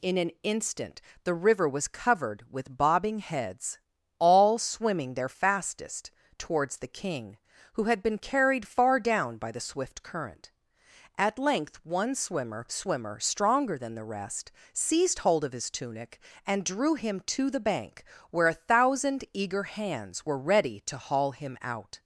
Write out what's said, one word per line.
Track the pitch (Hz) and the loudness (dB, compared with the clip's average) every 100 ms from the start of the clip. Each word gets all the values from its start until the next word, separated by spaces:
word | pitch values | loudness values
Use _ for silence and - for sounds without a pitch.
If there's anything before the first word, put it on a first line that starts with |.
In | 185 185 | 0 0
an | 170 - | 0 -4
instant | 214 220 - - 113 - - - | -2 -2 -2 -6 -8 -10 -20 -6
the | - | -2
river | 175 196 220 156 | 2 4 4 2
was | 139 143 | 0 -6
covered | - 247 214 123 104 113 | -2 0 2 0 -6 -10
with | 131 131 | -10 -10
bobbing | 127 143 175 214 220 | 2 4 4 2 -6
heads | - 156 104 92 - - _ _ _ _ | -6 -4 -4 -6 -10 -10 _ _ _ _
all | 170 190 208 226 | 8 10 8 4
swimming | - - 220 185 127 | -2 -2 0 0 -2
their | 127 131 | -4 -6
fastest | - 190 196 - - - - - _ _ - | 0 0 2 -4 -10 -12 -12 -14 _ _ -16
towards | - 160 139 - | -2 0 0 -4
the | 135 | -12
king, | - 196 147 107 101 _ _ - | -8 -6 -6 -8 -18 _ _ -10
who | - | -2
had | 214 226 | 0 2
been | 220 214 | 0 -4
carried | - 269 262 262 208 | -2 2 2 2 -2
far | - 247 262 | 2 4 4
down | 220 214 131 113 | 2 0 -2 -6
by | 113 | -8
the | 117 | -8
swift | - 143 127 - | -8 -6 -8 -8
current. | - 175 123 - - _ _ _ _ - - - | -10 -8 -8 -10 -20 _ _ _ _ -20 -14 0
At | 202 247 | 0 2
length | 277 226 151 - | 0 0 -2 -12
one | 160 175 226 | -4 -2 0
swimmer | 269 - 165 120 107 120 | -2 -2 -4 -4 -8 -8
swimmer, | - 202 143 110 104 | -8 -2 -2 -4 -4
stronger | - - 208 262 269 147 | -4 2 2 2 0 -4
than | 117 | -6
the | 113 110 | -10 -8
rest, | 107 101 - - - - | -8 -6 -10 -12 -20 -10
seized | - - 320 359 - | -4 0 2 2 2
hold | 202 165 | 2 2
of | 147 | 0
his | 123 - | -6 -8
tunic, | - 123 110 117 - - - - | -8 -10 -10 -14 -16 -20 -12 -2
and | 202 | -2
drew | 180 190 294 | -2 0 0
him | 294 220 190 - - | 0 -2 -4 -4 0
to | 269 | 0
the | 269 | 0
bank, | 214 165 101 - - - - | 0 -2 -4 -16 -20 -20 -6
where | 170 165 | 2 4
a | 160 | 2
thousand | - 233 254 269 277 269 - | 4 6 6 4 0 -2 -6
eager | 196 196 196 | -4 -2 -2
hands | 190 - 208 135 98 90 | -4 -6 -4 -4 -6 -8
were | - 139 139 | -4 -4 2
ready | 208 139 101 | 2 2 -6
to | - 117 | -10 -10
haul | - 139 139 | -2 0 0
him | 120 143 127 | -4 -12 -8
out. | 123 117 98 - | -8 -8 -10 -20